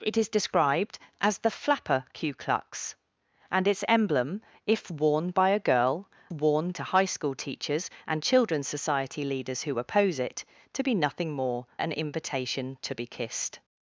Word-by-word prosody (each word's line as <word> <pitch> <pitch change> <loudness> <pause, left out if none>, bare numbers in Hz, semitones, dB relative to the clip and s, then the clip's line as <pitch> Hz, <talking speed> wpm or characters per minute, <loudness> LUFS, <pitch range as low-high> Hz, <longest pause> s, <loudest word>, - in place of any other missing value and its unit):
It 215 +1 -1
is 225 -2 +3
described 200 -4 +2 0.2
as 205 -1 +3
the 225 - +2
'flapper 270 - +1
Ku 155 -3 -3
Klux,' - - -3 0.6
and 190 +1 +3
its 200 -1 +2
emblem, 205 - +3 0.2
if 220 -1 +1
worn 155 +1 +1
by 190 0 +5
a 200 +2 +4
girl, 130 +3 +2 0.2
worn 155 +1 +1
to 145 -5 -6
high 190 +1 +4
school 145 -6 -2
teachers 145 +5 -3 0.2
and 155 -1 -1
children's 190 - +4
society 145 -1 -1
leaders 130 -2 -3
who 140 -5 -2
oppose 185 +4 +2
it, 125 - -4 0.3
to 270 - -1
be 260 -3 +2
nothing 160 -2 0
more 125 -3 -2
an 165 - -2
invitation 135 -4 -3
to 135 - -4
be 120 -1 -6
kissed. 120 0 -4
155 Hz, 160 wpm, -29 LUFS, 135-195 Hz, 0.6 s, by